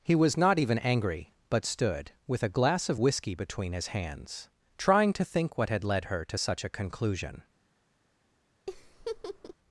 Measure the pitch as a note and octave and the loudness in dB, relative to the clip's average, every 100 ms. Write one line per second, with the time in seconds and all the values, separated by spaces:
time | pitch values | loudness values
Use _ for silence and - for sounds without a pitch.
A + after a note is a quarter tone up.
0 | - E3 D#3+ D#3 F3+ F3+ B2 A#2 B2 B2 | 4 4 6 6 4 4 2 2 2 2
1 | G2+ D#2+ - _ _ A#2 - - A2+ D2 | 2 -4 -10 _ _ -2 -2 -2 0 0
2 | - _ - B2+ G#2+ G#2+ B2+ F3+ - A#2+ | -8 _ -6 -2 0 2 2 2 -2 2
3 | C3 - - F2 F#2+ - F#2 F2+ - G#2 | 2 2 -6 -6 -6 -6 -6 -6 -4 -6
4 | E2 C#2 - - - _ _ - - G3 | -6 -10 -14 -16 -16 _ _ -2 4 6
5 | G#3 - - C3 C3+ - A2 G#2+ G2+ F#2+ | 4 0 -2 0 -2 -2 0 0 0 -2
6 | - F2+ D#2+ G2+ - F#2 G2 - F#2+ - | -2 -6 -4 -4 -4 -4 -6 -6 -8 -2
7 | A2+ F#2 - - _ _ _ _ _ _ | -2 -2 -6 -12 _ _ _ _ _ _
8 | _ _ _ _ _ _ - - - _ | _ _ _ _ _ _ -16 -16 -20 _
9 | A#4 A4 F4 - - - _ | -10 -10 -12 -14 -18 -20 _